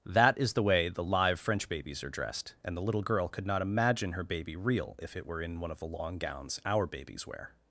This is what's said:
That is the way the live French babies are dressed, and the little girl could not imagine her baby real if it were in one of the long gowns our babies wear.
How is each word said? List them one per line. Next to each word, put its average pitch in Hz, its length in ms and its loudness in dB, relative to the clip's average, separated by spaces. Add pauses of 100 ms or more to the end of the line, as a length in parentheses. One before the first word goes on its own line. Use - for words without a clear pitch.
That 117 340 6
is 131 140 2
the 117 100 2
way 90 260 6
the 87 140 -4
live 92 360 4
French 104 300 0
babies 71 340 -6
are 69 60 -6
dressed, - 460 -6 (100)
and 87 100 -4
the 87 60 -4
little 104 220 0
girl 98 240 2
could 95 180 -6
not 98 160 0
imagine 107 520 2
her 90 100 -4
baby 80 320 -4
real 98 440 0
if - 160 -10
it 92 120 -8
were 82 160 -4
in 85 160 -4
one 85 100 -4
of 80 100 -8
the 82 60 -6
long 82 320 -4
gowns 69 480 -6
our 101 220 2
babies 69 400 -10
wear. - 240 -10 (200)